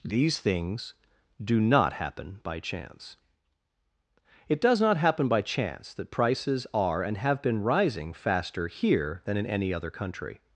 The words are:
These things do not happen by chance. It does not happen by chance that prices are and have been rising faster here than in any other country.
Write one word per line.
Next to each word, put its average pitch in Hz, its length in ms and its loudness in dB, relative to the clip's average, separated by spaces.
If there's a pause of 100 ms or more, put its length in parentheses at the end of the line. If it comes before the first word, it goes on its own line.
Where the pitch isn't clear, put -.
These 143 360 0
things 92 540 -2 (500)
do 113 160 2
not 110 340 4
happen 87 500 -8
by 82 160 -6
chance. - 580 -12 (1300)
It 151 120 0
does 233 220 4
not 214 160 4
happen 156 300 4
by 113 140 4
chance - 520 -4
that - 180 -10
prices 127 640 0
are 90 300 0
and 104 140 -4
have 139 240 0
been 113 200 0
rising 110 500 0
faster 90 560 -2
here 85 580 0
than 104 120 -2
in 101 80 0
any 98 280 0
other 85 160 -4
country. - 520 -8 (140)